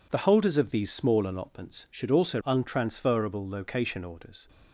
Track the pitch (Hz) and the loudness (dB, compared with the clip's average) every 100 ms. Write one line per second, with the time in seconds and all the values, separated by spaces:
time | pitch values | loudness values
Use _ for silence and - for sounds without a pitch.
0 | _ - - 214 202 147 135 113 101 - | _ 0 6 6 6 2 2 0 -2 0
1 | 135 110 95 92 - - 92 - - - | 2 2 2 -4 -8 -12 -14 -14 -16 -8
2 | - 147 175 120 135 131 123 135 113 - | 2 2 2 -2 0 0 0 -2 -2 0
3 | 131 117 107 101 98 98 95 123 120 95 | 0 2 0 -4 -6 -8 -4 -2 -2 -4
4 | 90 85 87 - - - - | -10 -14 -18 -20 -20 -20 -20